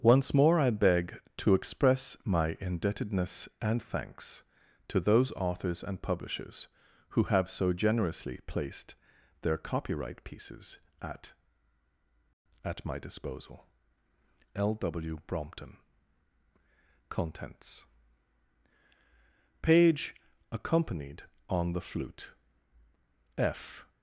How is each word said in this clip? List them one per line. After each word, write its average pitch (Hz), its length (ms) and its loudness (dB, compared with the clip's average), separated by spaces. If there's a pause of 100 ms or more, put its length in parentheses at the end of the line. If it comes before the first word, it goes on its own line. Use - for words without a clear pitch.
Once 123 300 6
more 156 260 6
I 131 120 4
beg 90 500 2 (160)
to - 160 6
express - 720 2
my 82 340 2
indebtedness 92 880 -2 (140)
and 113 220 0
thanks - 580 -8 (460)
to - 120 0
those 113 340 4
authors 90 500 -4
and 95 180 -6
publishers - 680 -6 (420)
who 110 160 2
have 95 220 4
so 92 240 0
generously 92 760 0
placed - 480 -6 (460)
their 80 180 0
copyright 76 640 -4
pieces - 560 -14 (240)
at - 300 -12 (1300)
at 87 180 -6
my 71 140 -4
disposal. - 680 -10 (920)
L 104 180 0
W 82 540 -4
BROMPTON. 76 500 -8 (1300)
CONTENTS. - 760 -8 (1800)
PAGE 165 540 6 (380)
ACCOMPANIED 82 720 -2 (260)
ON 87 240 2
THE 87 80 -2
FLUTE - 500 -8 (1040)
F. - 480 -4 (180)